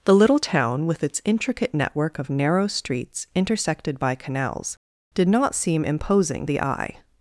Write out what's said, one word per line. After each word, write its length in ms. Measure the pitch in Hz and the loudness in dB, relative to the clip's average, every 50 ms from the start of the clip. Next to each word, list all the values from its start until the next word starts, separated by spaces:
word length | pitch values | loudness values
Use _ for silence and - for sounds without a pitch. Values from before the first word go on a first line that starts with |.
| _ | _
The 100 | - 190 | 6 6
little 240 | 196 214 233 277 294 | 8 8 6 6 2
town 480 | - - - 147 123 117 120 135 160 | 2 0 0 0 2 2 0 -2 -2
with 160 | 165 170 - - | -2 -2 -2 -4
its 180 | 147 - - _ | -4 -4 -2 _
intricate 500 | 202 220 220 - - - - 240 - - | 0 0 0 -2 -4 -4 -4 -4 -2 0
network 420 | 151 139 - _ 147 151 160 _ | -2 -2 -2 _ -2 -4 -2 _
of 120 | - 135 - | -8 -6 -4
narrow 360 | 139 139 139 147 175 185 202 | -2 0 2 2 2 2 0
streets 640 | 202 - - - - 131 123 - _ - - - _ _ | -2 -4 -8 -6 -4 -6 -6 -6 _ -10 -12 -12 _ _
intersected 640 | 180 190 - 220 208 - 165 156 - - 160 139 131 | -2 0 0 0 -2 0 -4 -4 -4 -4 -6 -4 -2
by 160 | 135 131 131 | -2 -2 -2
canals 640 | - - - 131 135 135 113 - - - - - _ _ _ _ _ _ _ _ | -4 -6 -6 -4 -2 -2 -4 -4 -6 -10 -10 -12 _ _ _ _ _ _ _ _
did 160 | - 180 180 | 2 2 4
not 240 | 208 240 277 - - | 4 2 2 0 -2
seem 320 | - - 180 165 156 156 | -2 -2 0 0 0 0
imposing 640 | - 147 156 - - 202 202 185 - 123 - - | 0 -2 -2 0 2 2 2 2 0 -4 -6 -4
the 140 | 143 143 - | -4 -4 -2
eye. 380 | - 139 127 - 53 - - - _ _ _ _ | -2 -4 -4 -4 -6 -8 -8 -18 _ _ _ _